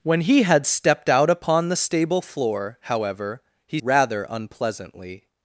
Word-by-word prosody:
When 165 +1 +1
he 265 - +5
had 150 -7 +3
stepped 150 -1 +2
out 150 - +5
upon 170 -1 +1
the 180 - -1
stable 170 +1 0
floor, 110 - -6
however, 105 0 -6 0.2
he 155 - -5
rather 130 -7 +1
unpleasantly. 100 -5 -9
135 Hz, 145 wpm, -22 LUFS, 105-165 Hz, 0.2 s, he